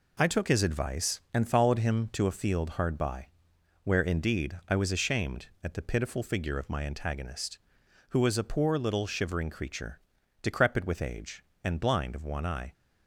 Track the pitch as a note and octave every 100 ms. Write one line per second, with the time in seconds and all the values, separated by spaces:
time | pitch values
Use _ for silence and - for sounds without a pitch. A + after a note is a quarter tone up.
0 | _ - E3 - G3 A#2+ G2 C#2+ C#2 C2+
1 | - - _ A#2+ A#2 A#2+ A#2+ A2+ A2+ A2+
2 | A2+ - G2 - G#2+ F2+ D#2 - E2+ D2+
3 | D2+ B1+ C2+ _ _ _ _ _ - F#2
4 | E2+ E2 A2+ G#2+ C#2+ F2 - G2 F#2+ F#2
5 | - C3 D2 B1+ - _ E2+ - - A#2
6 | B2 B2 A2+ G#2+ D#2 C#2 - D2+ D2 C#2+
7 | E2 C#2 B1+ C2 - - _ _ _ _
8 | _ C3 B2 A2 G#2+ - D#3 D#3 A#2 G#2
9 | G#2 - F2+ F2 D#2+ - C#2+ - A1+ -
10 | _ _ _ _ - - B2 B2 F#2 E2+
11 | C2+ A1+ A1 - _ _ F#2+ E2 A#2 A#2
12 | B1 C#2 D2+ D2 E2+ C#2+ C2 _ _ _